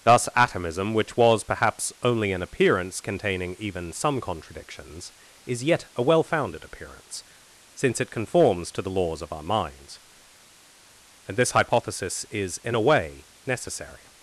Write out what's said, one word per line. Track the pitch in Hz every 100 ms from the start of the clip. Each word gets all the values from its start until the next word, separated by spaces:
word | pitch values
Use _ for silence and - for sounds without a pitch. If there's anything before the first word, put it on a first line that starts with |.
Thus | 117 117 -
atomism, | 123 120 98 87 80 101
which | 110 104
was, | - 117 110
perhaps, | - 101 113 - - -
only | 123 117 101
an | 92
appearance | 90 - 185 104 92 -
containing | - 98 104 92 90
even | 90 107 90 87
some | - 151 135
contradictions, | - 85 - 78 - - 71 80 - - - -
is | - 123
yet | 135 165 -
a | -
well | 123 160
founded | 151 165 117 76
appearance, | - - 71 71 - - - - - - -
since | - 135 110
it | 127
conforms | - 104 175 147 90 82
to | -
the | 95
laws | 95 87 80
of | 82
our | 78
minds; | 78 107 80 65 67 - - - - - - _ - _ - - - _ -
and | 104
this | 123
hypothesis | 113 - 120 - - 92 - -
is, | 107 95 -
in | 117
a | 117
way, | 117 147 80 69 - -
necessary. | - 123 - - 76 - - -